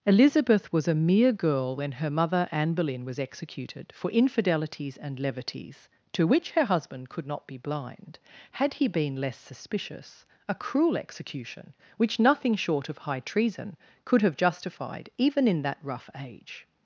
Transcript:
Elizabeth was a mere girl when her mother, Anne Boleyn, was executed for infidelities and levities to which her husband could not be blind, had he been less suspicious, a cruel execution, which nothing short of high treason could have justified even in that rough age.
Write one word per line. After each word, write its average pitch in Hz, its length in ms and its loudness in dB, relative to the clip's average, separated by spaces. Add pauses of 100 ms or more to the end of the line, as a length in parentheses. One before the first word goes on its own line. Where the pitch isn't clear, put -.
Elizabeth 226 640 6
was 160 140 2
a 165 80 2
mere 185 360 4
girl 135 440 0
when 143 160 -4
her 147 180 -4
mother, 165 420 0
Anne 160 220 0
Boleyn, 139 320 -2
was 127 140 -6
executed - 760 -10
for - 160 -6
infidelities 165 880 0
and 139 220 -8
levities 127 680 -8 (220)
to 170 140 2
which 262 260 2
her 311 140 2
husband 147 440 -2
could 139 180 -8
not 143 180 -8
be 135 140 -14
blind, 139 580 -8 (360)
had 277 200 0
he 269 140 0
been 147 340 -2
less 135 160 -4
suspicious, - 880 -10 (240)
a 185 60 -2
cruel 285 420 0
execution, - 760 -12 (240)
which 226 220 2
nothing 247 360 4
short 151 340 -2
of 151 100 -10
high 135 200 -4
treason 208 580 -2 (260)
could 233 200 4
have 175 140 2
justified - 840 -4
even 269 280 2
in 175 140 2
that 139 220 -4
rough 139 340 -10
age. - 500 -14 (180)